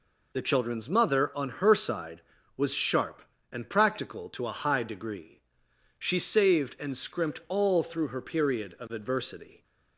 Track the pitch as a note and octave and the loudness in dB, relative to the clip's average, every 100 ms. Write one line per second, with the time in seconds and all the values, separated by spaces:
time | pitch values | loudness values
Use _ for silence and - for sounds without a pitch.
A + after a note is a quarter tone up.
0 | _ _ _ C3 B2 C3+ A#2 A#2 A2 G#3 | _ _ _ -4 2 2 2 -4 0 2
1 | G#3 C3+ C#3+ C#3+ C3+ - G3+ G#3+ - G2+ | 2 2 0 -4 -8 0 4 6 4 -2
2 | E2 E2 _ _ _ - C#3 - - D#3 | -8 -14 _ _ _ -2 2 2 2 2
3 | F#2 - - _ _ A#2+ A2 G3+ G#3+ G3+ | 0 -8 -20 _ _ -12 -2 2 2 2
4 | A2+ G2 F2+ - A#2+ G2 C#3+ C3+ A2 G2 | -8 -8 -10 -6 -6 -2 0 0 -2 -6
5 | A2 G2 D#2+ - _ _ _ _ _ _ | -8 -8 -12 -20 _ _ _ _ _ _
6 | - F3+ - A3 G3 E3+ B2+ - D3 C3 | -2 0 2 4 4 4 0 -6 -6 -4
7 | - - D#3+ - - G3 G3+ F3+ D#3+ E3 | -4 -2 -2 -4 -4 0 4 2 0 -4
8 | D3 C3 - D#3+ D3 A#2+ G2 - A2+ A2+ | -4 -4 -4 0 0 0 -4 -12 -10 -8
9 | G#2+ C3 - E2+ E2+ - _ _ _ | -2 -2 -2 -10 -16 -20 _ _ _